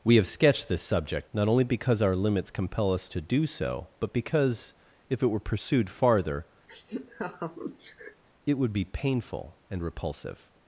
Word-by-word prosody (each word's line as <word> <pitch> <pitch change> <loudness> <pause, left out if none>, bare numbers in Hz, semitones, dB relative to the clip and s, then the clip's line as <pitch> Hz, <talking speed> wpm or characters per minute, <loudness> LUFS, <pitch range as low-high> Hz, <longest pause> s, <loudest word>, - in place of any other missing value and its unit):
We 115 +1 +8
have 110 -4 +7
sketched - - +5
this - - -1
subject - - -2
not 105 -1 +1
only 120 +4 +5
because 120 -2 +1
our 95 -3 +4
limits 100 -1 0
compel 95 0 -1
us 90 0 -4
to 90 - -4
do 125 - +1
so, 60 - -5
but - - -4
because, 125 -1 +1 0.4
if - - -2
it - - +5
were 110 - +1
pursued 110 +1 0
farther, 95 - +2 2.0
it 145 -1 +2
would 125 -5 +1
be 100 -3 -1
painful 130 +5 -4
and 90 -3 -5
repulsive. 85 - -8
110 Hz, 155 wpm, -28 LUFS, 95-125 Hz, 2.0 s, We